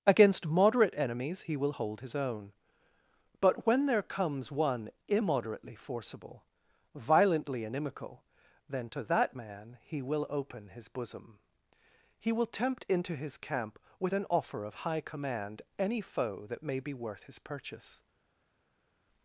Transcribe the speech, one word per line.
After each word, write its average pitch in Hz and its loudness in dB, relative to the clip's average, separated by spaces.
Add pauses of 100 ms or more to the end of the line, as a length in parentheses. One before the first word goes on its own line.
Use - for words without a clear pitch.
Against 196 8
moderate 202 4
enemies 131 -4
he 160 -4
will 143 0
hold 107 -6
his 123 -10
own. 117 -4 (880)
But - 6
when 269 6
there 226 2
comes 147 -2
one 131 0 (180)
immoderately 135 0
forcible, - -10 (520)
violently 147 4
inimical, 131 -6 (480)
then 123 -4
to 139 -6
that 170 2
man 110 -12
he 143 -6
will 147 -2
open 123 -6
his 110 -14
bosom. 113 -10 (800)
He 226 -2
will 226 0
tempt 254 -4
into 175 0
his 139 -8
camp 117 -4 (220)
with 180 0
an 196 -2
offer 139 -2
of 104 -8
high 160 -4
command 117 -6 (160)
any 208 0
foe 107 -4
that 113 -8
may 135 -4
be 143 -8
worth 117 -8
his - -14
purchase. - -12 (1200)